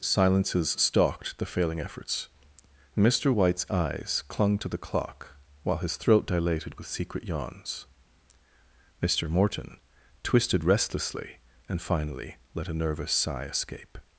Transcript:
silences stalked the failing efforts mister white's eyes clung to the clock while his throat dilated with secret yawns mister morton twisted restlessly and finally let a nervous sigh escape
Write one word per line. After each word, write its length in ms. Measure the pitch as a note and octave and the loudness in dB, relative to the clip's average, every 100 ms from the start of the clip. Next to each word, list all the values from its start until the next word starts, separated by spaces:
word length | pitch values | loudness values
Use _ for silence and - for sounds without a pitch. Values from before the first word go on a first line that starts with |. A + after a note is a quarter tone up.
silences 680 | - - F#2+ F#2+ F#2+ F#2 E2 | 0 4 6 4 2 0 0
stalked 680 | - - G#2+ D#2+ - - - | 0 2 4 2 0 -12 -8
the 80 | |
failing 340 | G2+ - E2+ E2 | -6 0 0 -2
efforts 480 | D2 - - - - _ - - _ _ _ | -6 -10 -8 -8 -8 _ -20 -20 _ _ _
mister 360 | - G#2+ - C#3 | 4 4 4 2
white's 400 | A2 F2+ F2+ - | 4 4 2 -2
eyes 540 | F#2+ D#2 D2+ - - - | 0 0 -2 -4 -6 -6
clung 280 | - G2+ G#2 | 0 2 2
to 120 | F#2 | -2
the 80 | F2+ | -6
clock 580 | - E2 - - - - - - | -2 -4 -4 -12 -20 -20 -20 -8
while 120 | - D#2+ | -2 0
his 200 | E2+ - | -2 -2
throat 280 | - G#2+ - | 4 4 6
dilated 500 | F2 E2+ D#2+ - - | 0 2 0 -4 -12
with 100 | D#2+ | -10
secret 380 | - F2 - G#2 | -6 -6 -6 -4
yawns 600 | D#2 B1+ - - - - _ _ _ _ _ _ _ _ _ _ _ | -4 -6 -10 -12 -12 -14 _ _ _ _ _ _ _ _ _ _ _
mister 260 | F2+ - D#2+ | -2 0 0
morton 540 | E2+ G#2 - - - _ _ _ _ | 4 2 0 -10 -18 _ _ _ _
twisted 400 | - A#2+ - F#2 | 2 2 4 2
restlessly 760 | D#2+ G#2+ - - - - - - _ _ - | 4 4 2 -4 -6 -8 -12 -18 _ _ -8
and 140 | F2+ | -8
finally 560 | - E2+ D2+ C2 A1 - _ | -2 -2 -2 -6 -10 -14 _
let 160 | D#2+ D#2+ | -8 -4
a 40 | |
nervous 380 | D#2+ D#2+ D2+ D2+ | -2 -2 -2 -2
sigh 320 | - E2+ C2+ | -2 -2 -4
escape 540 | C#2+ - - - - - _ | -6 -6 -6 -12 -14 -18 _